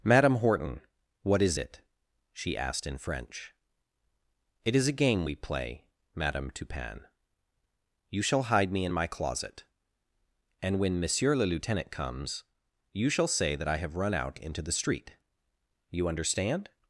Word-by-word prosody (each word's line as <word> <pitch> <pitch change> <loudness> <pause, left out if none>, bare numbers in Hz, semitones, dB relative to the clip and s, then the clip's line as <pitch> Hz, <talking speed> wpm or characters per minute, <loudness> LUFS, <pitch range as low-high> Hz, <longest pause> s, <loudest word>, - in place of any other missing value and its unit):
"Madame 130 +4 +8
Horton, 115 -3 +1 0.4
what 100 0 +4
is 90 -6 +4
it?" 70 - -6 0.5
she - - -4
asked - - -2
in 70 -2 -6
French. - - -8 1.1
"It 115 +3 +2
is 135 +1 +6
a 150 - +3
game 120 - +4
we 75 -2 -3
play, 60 -3 -6 0.3
Madame 70 -2 -2
Toupin. - - -9 1.0
You 100 - -2
shall 135 +5 +3
hide 100 -6 +4
me 95 -1 0
in 90 - -1
my 85 -1 +1
closet. - - -5 1.0
And 95 +1 0
when 90 -3 +1
Monsieur 130 - +3
le 130 - +3
Lieutenant 85 -4 -2
comes 65 +2 -5 0.5
you 120 +8 +2
shall 170 +2 +3
say 75 - +2
that 80 - -5
I 75 - +2
have 85 0 -6
run 100 +2 0
out 65 -5 -3
into - - -7
the - - -7
street. - - -1 0.7
You 90 0 -1
understand?" 90 - 0
95 Hz, 155 wpm, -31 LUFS, 80-120 Hz, 1.1 s, Madame